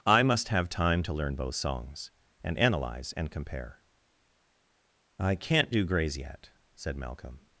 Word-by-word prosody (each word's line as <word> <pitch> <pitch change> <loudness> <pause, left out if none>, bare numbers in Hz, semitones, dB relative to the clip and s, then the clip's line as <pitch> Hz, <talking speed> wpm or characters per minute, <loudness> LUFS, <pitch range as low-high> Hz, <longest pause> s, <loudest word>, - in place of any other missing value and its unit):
I 110 +3 +9
must 120 -3 +4
have 90 -6 +1
time 85 -1 +2
to - - -4
learn 70 -2 -3
both 65 -1 -5
songs, 65 +1 -4 0.3
and - - -4
analyze 65 +1 +2
and 80 - -4
compare." 65 -6 -10 1.4
"I 95 +1 +2
can't 155 - +3
do 110 -5 +2
gray's 80 -4 0
yet," 65 +1 -13 0.3
said 70 - -6
Malcolm. 65 0 -11
80 Hz, 150 wpm, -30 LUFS, 65-95 Hz, 1.4 s, I